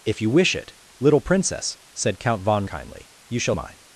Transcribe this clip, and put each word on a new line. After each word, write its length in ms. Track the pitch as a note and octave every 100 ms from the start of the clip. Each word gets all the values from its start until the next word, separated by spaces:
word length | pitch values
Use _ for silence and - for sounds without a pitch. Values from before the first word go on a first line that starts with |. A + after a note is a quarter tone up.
"If 180 | - G#2
you 80 | G#2+
wish 260 | D3 F3+
it, 180 | - - - - -
little 220 | C#3 D3+
Princess," 560 | - F#3+ - - - - -
said 260 | - A#2 F#2+
Count 220 | A#2+ A2
von 260 | F#2+ G#2
Kindly, 460 | G2 D#2+ B1+ - - - -
"you 100 | A#2+
shall 160 | B2+
mine." 260 | F#2+ - - -